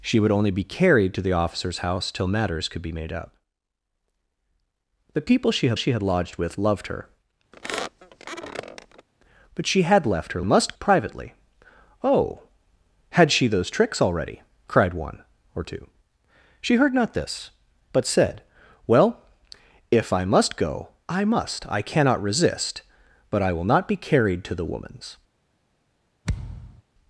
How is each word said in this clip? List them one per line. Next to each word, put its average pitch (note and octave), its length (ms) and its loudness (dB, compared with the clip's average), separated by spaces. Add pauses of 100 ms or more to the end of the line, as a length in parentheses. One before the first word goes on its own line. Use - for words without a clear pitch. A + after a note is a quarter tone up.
She - 180 0
would G#2 120 4
only G#2 200 2
be F#2+ 120 -4
carried A#2+ 500 2
to - 80 -4
the F#2 120 -2
officer's F2 460 -4
house F2+ 320 -4
till F#2+ 160 -4
matters F#2 400 -2
could - 140 -10
be E2+ 100 -10
made D#2+ 220 -10
up. D#2+ 200 -12 (1800)
The D3+ 80 -4
people B3+ 300 2
she - 160 0
had A2+ 120 0
she - 160 -2
had A2 120 0
lodged F2+ 360 -2
with E2+ 200 -4
loved G2+ 280 0
her: - 240 -10 (2500)
but E3+ 100 -6
she F#3+ 160 4
had E3+ 240 4
left E2+ 260 -2
her F2 100 -4
must B2 340 2
privately. A2 640 0 (680)
Oh! F#3+ 400 2 (680)
had D#3+ 200 6
she - 160 2
those G2 240 2
tricks - 320 0
already? E2+ 400 -2 (240)
cried F#2 280 4
one D#2 300 -10 (300)
or F#2 80 -6
two. - 240 -12 (760)
She - 140 0
heard B3+ 200 2
not A#3+ 200 0
this - 380 -8 (400)
but B2+ 160 2
said - 340 2 (460)
Well, E3 340 4 (680)
if A2+ 200 2
I F#2 120 0
must C#3 340 2
go, D2+ 300 -4 (200)
I F#3 160 -2
must - 460 -4
I G#2 120 -2
cannot C3+ 380 0
resist A2 600 -2 (480)
but G2+ 140 2
I F#2 80 2
will E2 120 -2
not C#3+ 240 2
be G#3 80 0
carried G#2+ 500 2
to F#2 100 -6
the E2+ 100 -4
woman's! - 520 -12 (1900)